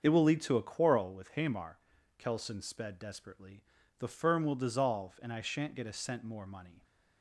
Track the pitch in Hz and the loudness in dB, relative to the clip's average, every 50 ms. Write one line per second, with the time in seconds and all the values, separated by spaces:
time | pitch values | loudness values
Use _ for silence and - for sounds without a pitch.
0 | - 151 156 170 156 156 165 156 - - 135 113 - - - - 165 165 139 113 | 4 6 6 8 8 8 6 4 4 2 2 2 2 -2 0 4 6 6 6 6
1 | 95 92 95 95 92 - - 147 160 151 117 98 85 80 - _ _ _ _ _ | 4 -2 -8 -12 -14 -8 -6 -4 -2 -2 -2 -4 -6 -8 -12 _ _ _ _ _
2 | _ _ _ _ - 127 117 107 - - 110 98 92 - - - 113 104 95 90 | _ _ _ _ -4 -4 -4 -4 -4 -8 -8 -8 -10 -12 -10 -8 -10 -10 -10 -12
3 | 110 104 98 - _ 98 92 _ 95 95 98 101 _ _ _ _ _ _ _ _ | -12 -12 -12 -14 _ -18 -20 _ -18 -18 -20 -20 _ _ _ _ _ _ _ _
4 | 127 117 - - - 165 170 165 160 147 143 123 131 123 110 131 135 127 113 101 | -10 -10 -8 0 2 2 4 4 2 0 0 0 -2 -2 2 2 2 2 2 -2
5 | 95 90 - - - 117 117 113 110 - - 147 147 151 123 127 120 107 101 - | -6 -10 -14 -14 -10 -10 -8 -8 -6 -6 -4 -4 -6 -6 -6 -10 -10 -8 -8 -8
6 | - - 123 117 113 113 113 107 98 95 98 92 90 90 85 - _ _ _ _ | -8 -6 -8 -8 -8 -10 -10 -10 -10 -12 -12 -14 -14 -18 -20 -20 _ _ _ _
7 | _ _ _ _ | _ _ _ _